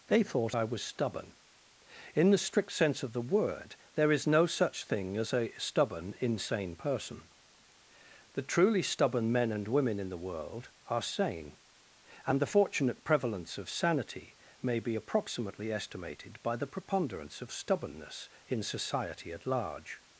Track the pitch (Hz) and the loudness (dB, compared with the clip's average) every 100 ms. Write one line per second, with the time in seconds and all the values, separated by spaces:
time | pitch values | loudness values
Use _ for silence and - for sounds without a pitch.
0 | - 214 208 135 113 120 110 117 - - | 4 4 4 2 2 0 0 -2 -6 -2
1 | 135 - - - - - - - - - | -2 -2 -12 -20 -20 -20 -20 -20 -20 -20
2 | - - 180 196 - - - - 156 135 | -2 4 6 6 4 0 0 2 2 2
3 | 127 117 120 202 135 80 - - - - | -4 -4 0 2 2 -2 -10 -18 -8 2
4 | 151 147 151 156 170 - 170 - - 107 | 4 4 6 6 4 4 2 0 -4 -2
5 | 92 101 113 123 117 - - - 127 85 | 0 -2 0 0 0 -4 -2 2 2 0
6 | 90 - 123 110 - 110 92 82 147 123 | -8 -2 -2 0 -2 -2 -4 -4 -4 -4
7 | - - - - - - - - - - | -4 -12 -16 -20 -20 -20 -20 -20 -20 -20
8 | - - - - 131 - 202 208 - - | -20 -20 -8 -8 0 4 6 4 0 2
9 | 139 123 113 120 120 107 104 135 127 101 | 2 4 2 2 2 0 2 2 2 -2
10 | 95 90 92 82 76 110 - - - 120 | -4 -6 -6 -6 -6 -10 -12 -20 -4 -2
11 | - - 180 85 73 - - - - - | -2 -2 -2 -2 -10 -16 -20 -20 -20 -20
12 | - - - 135 135 202 196 - 131 - | -20 -10 0 2 4 4 4 2 0 0
13 | - 151 123 98 82 - 92 - 175 156 | 2 2 2 -4 -6 -10 -6 0 2 2
14 | - - - - - - 131 117 117 110 | -2 -10 -14 -20 -20 -4 -2 0 0 -4
15 | - 214 - - 104 - 110 107 - 95 | 0 -2 -2 -6 -6 -6 -4 -4 -4 -10
16 | 85 76 - - 120 123 135 - - 196 | -10 -12 -14 -6 -4 -4 -4 -6 -2 0
17 | 147 90 71 - 120 - - 92 87 76 | 0 -4 -8 -12 -10 -10 -2 -2 -2 -10
18 | 76 - - - - 117 104 110 - 135 | -12 -14 -14 -20 -4 -4 -2 -4 -2 -2
19 | 95 82 85 85 127 131 92 71 - - | -4 -8 -10 -8 -2 -2 -2 -8 -12 -16
20 | - | -16